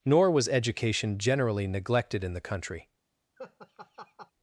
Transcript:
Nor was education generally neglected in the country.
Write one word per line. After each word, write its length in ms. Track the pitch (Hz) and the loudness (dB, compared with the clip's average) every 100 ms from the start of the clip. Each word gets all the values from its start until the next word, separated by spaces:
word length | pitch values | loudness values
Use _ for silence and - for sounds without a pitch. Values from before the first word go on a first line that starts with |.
Nor 280 | 135 156 190 | 4 6 6
was 180 | 156 113 | 4 2
education 680 | 131 117 - 117 104 110 101 | 0 0 -2 -2 0 -2 0
generally 480 | 107 139 120 101 98 | 0 2 2 0 -2
neglected 560 | 95 95 120 - 107 | -4 0 0 0 -4
in 100 | 92 | -4
the 80 | 87 | -6
country. 480 | - 98 - 82 - _ _ _ _ _ 262 _ - - - - 208 - 208 _ | -6 -8 -6 -12 -14 _ _ _ _ _ -18 _ -20 -20 -20 -20 -20 -20 -20 _